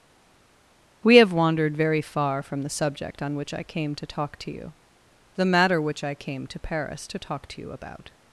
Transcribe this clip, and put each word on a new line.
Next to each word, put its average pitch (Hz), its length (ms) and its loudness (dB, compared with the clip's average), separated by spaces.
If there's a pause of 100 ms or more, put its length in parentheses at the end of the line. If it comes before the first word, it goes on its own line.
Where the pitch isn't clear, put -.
(1040)
'We 233 140 10
have 208 160 10
wandered 160 420 2
very 156 240 2
far 139 420 -2
from 139 200 -6
the 143 80 -6
subject - 520 -4
on 143 140 -4
which 143 160 -8
I - 100 -8
came 151 340 -4
to - 100 -12
talk - 340 -8
to - 120 -10
you - 200 -12 (640)
the 185 100 0
matter 180 360 4
which 151 220 -4
I 143 100 -4
came 135 320 -10
to - 140 -14
Paris - 480 -8
to - 100 -10
talk - 300 -10
to - 140 -16
you - 100 -12
about.' - 400 -16 (200)